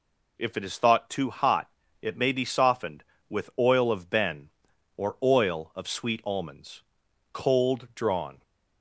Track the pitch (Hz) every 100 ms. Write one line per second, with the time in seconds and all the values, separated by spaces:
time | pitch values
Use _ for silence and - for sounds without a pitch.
0 | _ _ _ - 113 110 95 - 120 113
1 | - - 131 - 135 90 - _ _ _
2 | 110 117 127 131 123 - 131 123 82 73
3 | _ _ _ 104 - - 123 127 120 101
4 | 87 110 95 73 71 _ _ _ _ -
5 | 101 - 131 135 98 82 80 - 92 -
6 | 120 110 101 98 82 69 - - _ _
7 | _ _ _ - 139 127 127 131 120 -
8 | 110 90 71 69 _ _ _ _